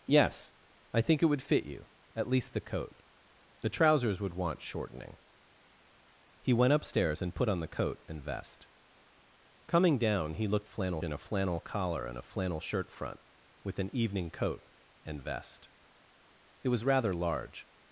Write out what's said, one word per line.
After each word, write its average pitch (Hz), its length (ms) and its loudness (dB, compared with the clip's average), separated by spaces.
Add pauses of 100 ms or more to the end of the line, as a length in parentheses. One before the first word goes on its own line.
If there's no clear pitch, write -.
"Yes. - 480 4 (400)
I 117 80 4
think 156 200 4
it 165 60 6
would 147 160 2
fit 143 200 2
you, 69 240 -10 (280)
at 113 120 -2
least 127 260 0
the 110 80 -2
coat. - 400 -6 (600)
The - 80 0
trousers 123 500 4
would 92 140 -2
want 87 280 -2
shortening." 62 560 -10 (1200)
He 131 120 2
went 123 200 6
upstairs 87 480 0
and 87 140 -4
put 117 140 0
on 92 100 0
the 82 80 -4
coat - 420 -2
and 76 160 -8
vest. - 440 -10 (1000)
Coming 170 300 4
down, 95 380 0
he 107 120 -2
looked 104 220 0
flannel 90 380 -2
in 80 80 -2
a 71 80 -4
flannel 95 400 -2
collar 87 460 -4
and 60 140 -8
a - 40 -12
flannel 90 380 -2
shirt - 300 -4
front, 53 280 -10 (440)
with 98 160 -4
an 95 140 -2
evening 101 380 -2
coat - 340 -4 (400)
and 73 180 -8
vest. - 460 -8 (920)
It 131 60 0
was 117 160 0
rather 127 280 2
large. 82 540 -4 (240)